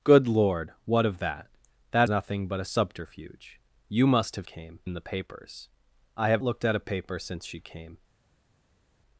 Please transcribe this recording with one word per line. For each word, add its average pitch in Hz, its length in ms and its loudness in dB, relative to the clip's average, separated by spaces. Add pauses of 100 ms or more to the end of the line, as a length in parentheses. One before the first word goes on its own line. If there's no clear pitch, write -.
"Good 139 240 8
Lord! 98 440 2 (140)
what 113 200 2
of 98 140 -4
that? 80 260 -6 (460)
That 120 180 4
nothing 101 400 -2
but 92 100 -4
a 98 60 -6
subterfuge. - 960 -8 (280)
You 123 200 2
must 117 260 2
have 95 140 -10
came 85 420 -16
in 90 100 -8
the 87 60 -6
papers" - 720 -12 (480)
"I 110 140 0
have 110 120 2
looked 123 220 -4
at 113 100 2
a 104 60 0
paper 92 400 -6
since 87 240 -10
she - 160 -14
came." 82 380 -18 (1200)